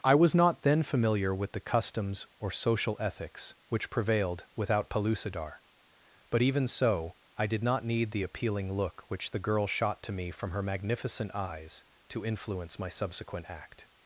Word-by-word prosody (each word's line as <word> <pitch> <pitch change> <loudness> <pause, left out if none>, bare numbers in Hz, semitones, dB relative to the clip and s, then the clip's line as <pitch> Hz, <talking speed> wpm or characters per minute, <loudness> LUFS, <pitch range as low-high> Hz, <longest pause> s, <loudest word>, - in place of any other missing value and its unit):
I 135 +1 +8
was 165 +2 +8
not 175 -1 +5
then 145 +2 +5
familiar 110 -9 +2
with 100 +1 -4
the 110 - -5
customs 100 -2 0
or - - -4
social 115 -2 +2
ethics - - -3 0.2
which - - -2
prevailed 100 -6 0
without 105 -1 0
Pellucidar; 105 -7 -2 0.7
but 120 - +3
even 135 +2 +3
so 110 -10 +3 0.2
I 105 - +1
did 110 +1 -1
not 120 0 +1
need 115 -1 0
the 105 -2 -2
appealing 100 0 -3
look 100 0 -3
which - - -3
the - - -4
girl 105 +1 +1
shot 105 +1 0
to - - -4
me 90 -2 -5
from 95 0 -7
her 100 +3 -3
magnificent 100 +2 -1
eyes 80 -5 -4 0.3
to - - -6
influence 100 -6 -4
my - - -5
subsequent - - -1
act. - - -14
105 Hz, 170 wpm, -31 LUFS, 95-115 Hz, 0.7 s, I